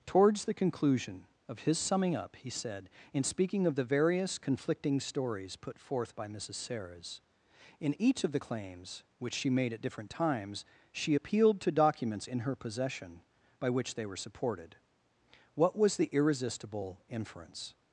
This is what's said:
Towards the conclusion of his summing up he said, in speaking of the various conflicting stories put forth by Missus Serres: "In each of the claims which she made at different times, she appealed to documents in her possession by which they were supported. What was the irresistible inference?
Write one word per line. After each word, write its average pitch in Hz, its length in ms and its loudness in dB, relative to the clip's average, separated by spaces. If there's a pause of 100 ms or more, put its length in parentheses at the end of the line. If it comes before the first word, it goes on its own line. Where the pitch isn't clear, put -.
Towards 202 400 6
the - 80 -2
conclusion 135 720 0 (220)
of 110 120 -12
his 160 180 0
summing 190 380 0
up 92 200 -8
he - 140 -12
said, 98 400 -8 (240)
in 135 100 0
speaking 190 420 0
of 156 100 2
the 135 80 0
various 160 540 2
conflicting 139 640 0
stories 110 560 -4
put - 240 -12
forth 123 360 -4
by 107 120 -8
Missus 104 300 -10
Serres: 87 640 -10 (580)
"In 147 200 0
each 247 240 2
of 165 80 0
the 139 80 -2
claims 95 680 -8 (160)
which 123 160 -4
she - 140 0
made 127 240 2
at 110 80 -10
different 117 280 -6
times, 107 560 -2 (280)
she - 220 0
appealed 208 500 4
to 175 100 2
documents 139 560 2
in 123 120 -2
her 127 160 -2
possession 107 680 -6 (380)
by 127 100 2
which 127 240 0
they 113 100 -4
were 98 120 -6
supported. 101 600 -6 (760)
What 175 240 4
was 208 180 4
the 165 140 2
irresistible 120 1000 0
inference? 87 680 -10 (160)